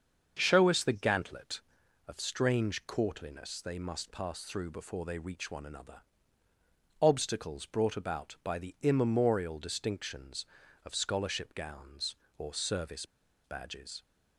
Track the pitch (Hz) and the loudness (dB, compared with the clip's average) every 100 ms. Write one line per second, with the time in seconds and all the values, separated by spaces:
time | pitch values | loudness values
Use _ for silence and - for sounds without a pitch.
0 | _ _ _ - - 185 185 170 - 110 | _ _ _ -2 6 8 8 6 2 2
1 | 110 98 - - - - _ _ _ _ | 4 2 0 -12 -10 -12 _ _ _ _
2 | - - - - 127 123 110 - - - | -18 -8 -8 2 4 4 2 -2 -4 0
3 | 107 - 76 69 - - 90 90 87 78 | 0 0 -12 -12 -12 -8 -6 -6 -4 -6
4 | - - 90 82 - 104 87 78 - 95 | -8 -6 -6 -6 -6 -6 -4 -8 -6 -6
5 | 82 85 85 87 - 78 73 71 67 - | -4 -4 -6 -8 -8 -8 -10 -12 -16 -20
6 | _ _ _ _ _ _ _ _ _ _ | _ _ _ _ _ _ _ _ _ _
7 | 156 131 - 110 82 71 - 110 110 104 | 6 6 0 -4 -6 -10 -4 2 2 2
8 | 92 78 - - 92 87 92 - 143 139 | -4 -4 -6 -10 -6 -4 -6 0 2 4
9 | 117 113 120 107 85 80 85 - 110 98 | 4 6 6 4 0 -6 -6 -4 -2 -4
10 | - 69 67 - - - - - - - | -6 -10 -12 -12 -12 -20 -20 -18 -8 -4
11 | - 98 98 - 87 - 78 71 69 71 | 0 0 0 -4 -6 -8 -10 -10 -16 -8
12 | - - _ _ 76 - - 95 82 - | -8 -8 _ _ -8 -4 -2 -2 -2 -8
13 | - _ _ _ _ 69 65 71 67 - | -12 _ _ _ _ -10 -8 -12 -12 -14
14 | _ _ _ | _ _ _